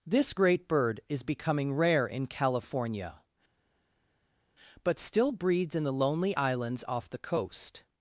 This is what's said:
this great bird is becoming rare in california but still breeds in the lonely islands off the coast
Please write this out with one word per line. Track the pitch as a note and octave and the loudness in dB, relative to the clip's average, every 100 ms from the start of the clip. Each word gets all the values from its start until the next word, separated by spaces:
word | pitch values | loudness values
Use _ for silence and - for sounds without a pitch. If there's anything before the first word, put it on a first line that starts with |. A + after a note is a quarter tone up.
this | - A#3+ D4 | 2 2 2
great | - F#3 F3+ - | 4 4 4 2
bird | D#3 A#2+ G#2+ _ | 2 2 -2 _
is | C#3+ | -6
becoming | - D3+ D#3+ D3 C#3 | -4 -4 0 0 0
rare | C#3 E3+ D#3 A#2 | 2 2 2 2
in | A#2+ | -2
california | C3+ - C3+ B2 - C3+ A#2 G#2+ F2 D#2+ _ _ _ _ _ _ _ _ _ _ _ _ _ _ - - | -4 0 2 2 -2 -2 -2 -2 -6 -10 _ _ _ _ _ _ _ _ _ _ _ _ _ _ -20 -4
but | F3+ E3 | -4 -2
still | - G#3 C4+ | -2 0 0
breeds | A3+ F#3 F3+ F3 | 0 0 2 0
in | E3 | 0
the | D3 | 0
lonely | C3+ C3+ D#3 F#3+ | 2 2 2 0
islands | D#3+ C3+ B2+ A#2+ B2 | 0 0 0 -2 -4
off | - B2 - | -4 -6 -6
the | B2+ | -12
coast | - E3 F#2+ - - - _ _ | -4 -4 -4 -10 -16 -18 _ _